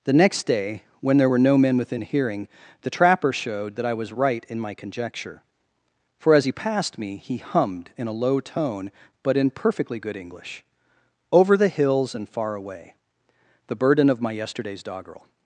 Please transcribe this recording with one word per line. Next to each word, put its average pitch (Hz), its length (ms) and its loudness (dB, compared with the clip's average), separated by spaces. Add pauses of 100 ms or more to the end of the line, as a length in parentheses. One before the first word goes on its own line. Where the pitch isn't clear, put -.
"The 135 100 0
next 180 300 4
day, 107 380 -4 (180)
when 135 180 2
there 135 120 4
were 127 100 2
no 135 200 4
men 131 180 4
within 120 260 -4
hearing, 107 460 -4 (340)
the 127 80 -6
trapper 175 440 4
showed 104 420 -6
that 117 100 -6
I 120 100 -2
was 110 180 -8
right 120 360 0
in 113 120 -6
my 107 120 -6
conjecture, 104 680 -10 (760)
for 156 180 4
as 139 120 4
he 131 80 -2
passed 208 460 -6
me 98 180 -8
he 120 220 -8
hummed 98 580 -2
in 120 100 -8
a 110 120 -6
low 131 200 0
tone, 110 520 -6 (320)
but 135 160 2
in 135 100 4
perfectly 135 500 -2
good 104 180 -8
English, 90 460 -16 (680)
'Over 185 240 6
the 202 120 4
hills 135 460 0
and 104 140 -8
far 107 260 -4
away,' 95 380 -12 (760)
the 123 60 -6
burden 139 360 4
of 117 100 -2
my 113 120 -4
yesterday's 107 500 -10
doggerel. 87 440 -14 (180)